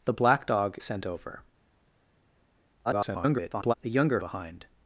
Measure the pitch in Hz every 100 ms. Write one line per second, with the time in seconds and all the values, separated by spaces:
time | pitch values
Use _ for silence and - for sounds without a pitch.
0 | - 113 120 131 - 107 101 90 - 104
1 | 95 87 - - - _ _ _ _ _
2 | _ _ _ _ _ _ _ _ - 104
3 | 104 95 135 127 85 107 117 117 120 123
4 | 151 113 87 95 85 87 - _